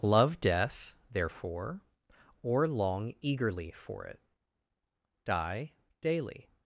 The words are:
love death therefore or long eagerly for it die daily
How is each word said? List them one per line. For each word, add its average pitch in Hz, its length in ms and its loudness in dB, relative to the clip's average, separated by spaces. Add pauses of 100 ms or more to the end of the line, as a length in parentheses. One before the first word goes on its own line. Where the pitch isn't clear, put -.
love 113 360 6
death - 560 0 (160)
therefore 92 680 -4 (600)
or 131 260 2
long 104 540 0
eagerly 110 500 -2
for - 340 -12
it - 140 -14 (1040)
die 95 480 -2 (280)
daily 160 500 -4 (140)